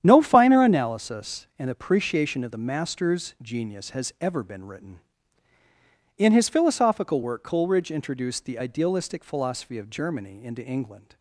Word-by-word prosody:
No 260 - +10
finer 260 -1 +8
analysis 115 - -1
and 130 -2 -5
appreciation 150 -2 -1
of 120 -1 -10
the 115 - -11
master's 170 - -3
genius 110 -4 -8
has 130 -3 -6
ever 170 -5 -3
been 95 -3 -15
written. 95 -2 -18 1.2
In 215 +2 +6
his 235 -1 +6
philosophical 235 - +2
work 120 -2 -6
Coleridge 170 0 0
introduced 130 -5 -5
the 125 -2 -9
idealistic 165 +7 -3
philosophy 125 -4 -6
of 105 0 -13
Germany 110 - -8
into 120 +1 -10
England. 130 -6 -9
135 Hz, 140 wpm, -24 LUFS, 115-180 Hz, 1.2 s, No